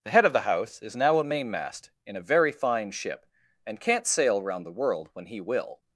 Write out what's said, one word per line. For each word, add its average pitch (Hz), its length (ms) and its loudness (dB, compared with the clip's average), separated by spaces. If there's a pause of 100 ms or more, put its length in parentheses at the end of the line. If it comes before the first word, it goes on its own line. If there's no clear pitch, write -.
The 110 60 -10
head 214 160 6
of 156 80 6
the 117 80 4
house 104 400 -2
is 110 140 -12
now 147 240 4
a 151 40 0
mainmast 117 680 -6 (160)
in 101 80 -12
a 92 60 -6
very 147 300 2
fine 117 380 -2
ship, - 380 -8 (400)
and - 120 -10
can't 233 280 -2
sail 117 340 2
round 92 240 -6
the 85 60 -14
world 92 420 -4
when 92 140 -14
he 107 120 -12
will. 98 420 -6 (140)